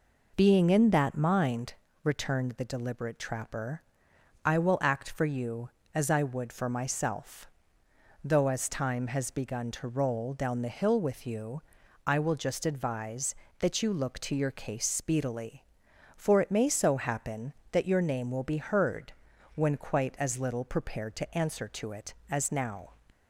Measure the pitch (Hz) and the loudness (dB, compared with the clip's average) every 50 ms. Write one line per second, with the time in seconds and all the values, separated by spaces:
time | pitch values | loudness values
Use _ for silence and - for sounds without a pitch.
0 | _ _ _ _ _ _ - - 196 202 196 190 175 170 185 214 233 226 190 156 | _ _ _ _ _ _ 2 6 8 8 8 8 8 6 8 8 8 6 6 4
1 | 139 135 - 147 151 165 190 196 165 127 120 117 123 - - _ _ _ _ _ | 4 2 0 0 2 2 4 2 2 0 -2 -4 -6 -10 -12 _ _ _ _ _
2 | _ 151 143 - - - 139 131 127 123 117 - 131 - - 123 120 120 120 - | _ -2 -2 -2 -2 -2 -2 0 -2 -4 -4 -6 -6 -6 -6 -6 -4 -6 -6 -6
3 | 120 117 110 _ - - 120 113 110 - - 113 110 120 151 - _ _ _ _ | -8 -10 -8 _ -6 -6 -6 -6 -6 -8 -8 -6 -6 -6 -8 -10 _ _ _ _
4 | _ _ _ _ _ _ _ _ _ 156 160 165 170 185 185 - - 143 139 - | _ _ _ _ _ _ _ _ _ 2 2 4 4 4 2 4 4 2 2 0
5 | - - - - 160 151 143 131 123 117 113 117 120 - _ _ _ _ - 156 | -4 -14 -2 0 0 0 0 -2 -4 -4 -6 -6 -10 -12 _ _ _ _ -2 -2
6 | 147 139 160 147 147 131 123 127 123 117 - - 131 123 123 123 127 135 - - | 2 2 2 2 2 0 -2 -6 -6 -6 -6 -4 -2 -2 -2 -2 -2 -4 -2 -2
7 | - 123 101 - - - - - - - _ _ _ _ _ _ _ _ _ _ | -2 -2 -2 -4 -10 -14 -20 -20 -20 -20 _ _ _ _ _ _ _ _ _ _
8 | _ - - - - 143 156 147 139 135 131 127 - - - - 139 131 123 123 | _ -20 -20 -14 -2 2 4 4 4 2 0 -2 -4 -6 -2 -2 -2 0 0 -2
9 | 127 120 127 139 123 - - 139 131 - 127 123 120 117 - - - 123 120 135 | -2 -2 -2 -2 -4 -2 -4 -6 -4 -4 -4 -4 -4 -6 -8 -8 -8 -6 -2 0
10 | 139 131 120 113 113 127 139 135 135 127 123 120 120 120 - - 196 208 233 233 | 0 0 0 -2 -4 -6 -4 -4 -2 -2 0 -2 -4 -4 -4 -2 2 2 2 2
11 | 180 135 - - - 127 113 107 110 110 127 156 - _ - _ - _ _ _ | 0 -2 -4 -6 -8 -8 -6 -6 -8 -8 -10 -12 -12 _ -20 _ -20 _ _ _
12 | _ - 143 151 151 165 160 135 - 180 - - - 160 147 131 135 123 117 110 | _ 0 2 2 2 2 0 0 -2 -4 -4 -2 -2 -2 -2 -2 -4 -4 -4 -4
13 | 110 110 113 123 139 - - - - - _ _ - 180 - - 233 220 202 151 | -6 -8 -8 -6 -6 -6 -6 -8 -20 -20 _ _ -2 0 0 0 -2 0 0 0
14 | 131 123 - - - - 147 139 139 135 - - - - 107 117 - - - - | -2 -4 -4 -8 -6 -4 -2 0 0 -2 -4 -8 -10 -10 -6 -4 -4 -4 -4 -4
15 | - - 160 156 139 127 113 117 113 113 - 135 _ _ _ _ _ _ _ - | 0 0 0 0 0 -2 -6 -6 -10 -10 -14 -18 _ _ _ _ _ _ _ -20
16 | - - - - - - 202 196 180 - 190 214 247 285 - - - 165 135 127 | -20 -20 -20 -4 4 6 6 6 6 4 4 4 4 4 2 4 4 4 4 2
17 | - 120 113 113 - - 110 107 113 139 - - _ - - 180 - 180 190 185 | 0 -2 -4 -4 -6 -8 -8 -8 -10 -10 -12 -14 _ 0 0 0 2 4 2 2
18 | 180 160 135 127 123 123 127 131 127 - 156 151 - - 208 208 175 123 95 110 | 2 2 0 -2 -2 -2 -4 -4 -2 -2 -4 -4 -2 0 2 2 2 2 0 -4
19 | - - - - - - - _ - - - - 156 151 147 - - - - 143 | -12 -16 -20 -20 -20 -20 -20 _ -20 -14 -2 0 2 2 2 0 -2 0 0 0
20 | 135 127 - - 143 131 117 127 131 127 120 120 131 _ - 170 - - - 120 | 0 0 -2 -4 -4 -4 -2 -2 -4 -2 -2 -4 -6 _ -2 -4 -2 -2 -6 -6
21 | 107 110 - - - - - 170 160 156 - - 110 104 - - - 110 104 104 | -6 -6 -6 -8 -10 -4 -2 -2 -2 -2 -2 -6 -10 -10 -8 -8 -8 -8 -8 -10
22 | - - - - - - - 143 139 - 147 143 127 117 101 95 87 - - _ | -12 -16 -18 -18 -8 -4 -2 -2 -2 0 -2 -2 -2 -4 -6 -10 -14 -16 -20 _
23 | _ _ _ _ _ | _ _ _ _ _